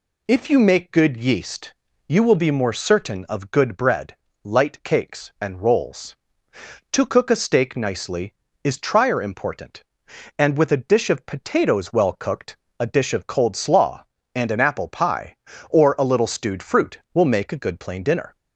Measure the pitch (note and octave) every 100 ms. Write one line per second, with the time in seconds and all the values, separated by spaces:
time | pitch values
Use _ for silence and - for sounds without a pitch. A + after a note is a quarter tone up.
0 | _ _ - A#3+ - C#4 G3+ F3+ F3+ E3
1 | D#3 A#2 B2 G2+ - - - _ _ _
2 | - E3 A#3 F#3+ D#3+ C#3+ B2 G#2+ - G#3+
3 | - F#2+ F#2 G2+ F#2+ C#3+ B2+ G2 B2+ F2+
4 | C#2 _ _ _ G#2 A2+ D3 - - D3
5 | - - - _ G2+ F#2 A2 A2 C2 -
6 | - _ _ _ _ - - - _ -
7 | C4+ B3 B3 A3 - C#3 C3 B2+ G#2+ F#2
8 | - F2 G2 _ _ _ D3 C3 - G#3
9 | B3+ D3+ G2+ G2 F#2+ - C#2 - _ _
10 | _ - - - D3 C#3+ D#3+ C#3+ - A3
11 | - D#3+ - C#3 - D#4 C#4 G#2 F2 A2+
12 | F#2+ - - G2 - - _ _ A#2+ C#3
13 | C3 G#2+ - - A#2 - - F3 F2+ -
14 | _ _ _ - A#2 G#2+ C#3+ C3+ E2+ -
15 | E3+ C#2+ - _ _ - - D#3+ C#3+ C#3
16 | C3+ B2 A2+ - A2 F#2+ - A#3+ - -
17 | _ E3 E3 G#2+ G2+ D#3 G2+ F2 - F#2
18 | F#2+ E3 - _ _